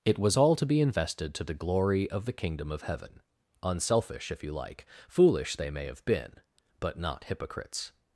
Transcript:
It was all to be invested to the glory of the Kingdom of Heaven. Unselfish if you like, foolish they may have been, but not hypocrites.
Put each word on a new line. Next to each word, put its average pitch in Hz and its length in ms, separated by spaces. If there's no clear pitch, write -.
It - 140
was 101 180
all 151 200
to 156 100
be 151 160
invested 80 540
to - 80
the 80 100
glory 95 560
of 98 160
the 123 80
Kingdom 76 380
of 78 120
Heaven. - 380
Unselfish 92 680
if - 120
you 76 80
like, - 360
foolish 165 480
they 73 140
may 71 160
have 64 200
been, 80 280
but - 180
not 80 280
hypocrites. - 680